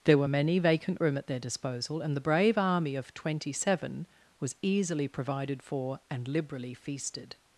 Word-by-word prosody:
There 155 Hz, -2 st, +10 dB
were 140 Hz, 0 st, +3 dB
many 145 Hz, +6 st, +3 dB
vacant 170 Hz, +1 st, +3 dB
room 150 Hz, -4 st, +3 dB
at 140 Hz, -, -6 dB
their 130 Hz, -3 st, -3 dB
disposal, 125 Hz, +4 st, -4 dB
and 150 Hz, -1 st, -2 dB
the 140 Hz, -, -2 dB
brave 185 Hz, -, +5 dB
Army 175 Hz, -8 st, +3 dB
of 130 Hz, -2 st, -7 dB
twenty 155 Hz, -2 st, -3 dB
seven 175 Hz, +2 st, 0 dB, 0.3 s
was 135 Hz, -2 st, -4 dB
easily 190 Hz, -7 st, +1 dB
provided 135 Hz, 0 st, -4 dB
for 135 Hz, 0 st, -4 dB
and 130 Hz, -5 st, -6 dB
liberally 140 Hz, -5 st, -3 dB
feasted. 140 Hz, +1 st, -7 dB
145 Hz, 175 wpm, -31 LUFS, 135-165 Hz, 0.3 s, There